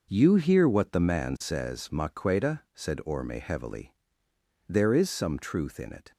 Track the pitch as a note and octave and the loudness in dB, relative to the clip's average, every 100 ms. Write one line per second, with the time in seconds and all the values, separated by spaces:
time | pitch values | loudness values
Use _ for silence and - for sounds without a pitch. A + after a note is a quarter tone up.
0 | _ G2 D#3 G3+ D#3 F#3+ D#3+ G#2 F#2+ F2+ | _ 4 6 6 4 4 6 2 0 2
1 | F2 E2+ B1+ C2+ - D#2 B1 A#1+ - D#2 | 2 2 -2 -6 -4 -4 -4 -8 -8 -6
2 | D2+ - G2+ F#2+ C3+ D#3 _ - - D2+ | -6 -4 -2 0 0 -4 _ -10 -6 -6
3 | D#2+ C#2+ B1 A#1 - D2+ A#1+ G#1 - _ | -6 -6 -6 -8 -8 -8 -8 -12 -16 _
4 | _ _ _ _ _ _ - G2+ G#2+ C3 | _ _ _ _ _ _ -2 2 4 4
5 | F#3+ - F2 C#2 - F#2+ C#2+ - A1+ - | 2 -2 -4 -4 -4 -6 -6 -8 -14 -14
6 | - | -20